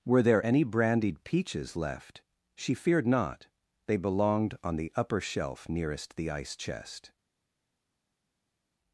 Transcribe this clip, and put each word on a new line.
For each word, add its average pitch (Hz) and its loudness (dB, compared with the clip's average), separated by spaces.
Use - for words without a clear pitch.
Were 123 4
there 110 6
any 131 4
brandied 113 0
peaches 90 -4
left? 73 -6
She - -4
feared 165 0
not. 113 0
They 107 2
belonged 104 0
on 85 -2
the 80 -4
upper 113 -2
shelf 71 -6
nearest 82 -4
the 80 -4
ice 71 -8
chest. - -12